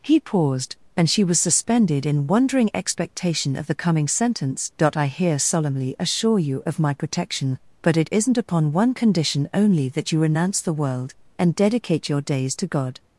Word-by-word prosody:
He 315 +3 +4
paused, 140 - -2 0.2
and 170 -3 +3
she 210 - +4
was 175 -3 +3
suspended 175 - +3
in 145 -1 0
wondering 250 - +3
expectation 170 -5 -2
of 155 +1 -8
the 160 - -2
coming 160 -4 0
sentence. 175 - -1
'I 150 -2 +2
here 150 +2 -1
solemnly 135 -3 0
assure 215 +5 +1
you 140 -5 -3
of 160 -2 -5
my 145 -3 +1
protection, 140 -3 -4 0.2
but 170 -2 +2
it 160 -2 +1
isn't 220 +4 +2
upon 165 -9 0
one 225 +10 +2
condition 165 - +1
only 190 -10 +3
that 150 +5 -4
you 160 - +1
renounce 160 +5 +1
the 180 -4 -3
world, 130 -2 -4 0.2
and 175 -3 +2
dedicate 200 -6 0
your 145 -1 -1
days 135 -2 -3
to 195 - -4
God.' 135 -6 -4
160 Hz, 180 wpm, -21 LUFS, 145-195 Hz, 0.2 s, He